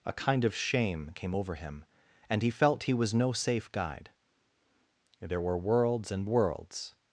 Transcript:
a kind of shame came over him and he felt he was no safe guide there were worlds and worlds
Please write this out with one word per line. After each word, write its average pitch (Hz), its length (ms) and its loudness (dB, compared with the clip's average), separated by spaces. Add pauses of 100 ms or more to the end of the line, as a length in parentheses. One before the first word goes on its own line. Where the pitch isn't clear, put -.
a - 80 -4
kind 135 300 2
of 110 120 2
shame 87 580 0
came 92 220 -4
over 92 220 -2
him 76 300 -10 (440)
and 107 140 2
he 117 80 4
felt 147 340 2
he 131 80 2
was 117 220 2
no 123 180 4
safe 117 400 -2
guide 85 380 -6 (1080)
there 87 200 -2
were 90 160 0
worlds 117 540 0
and 98 160 -2
worlds 104 680 0 (180)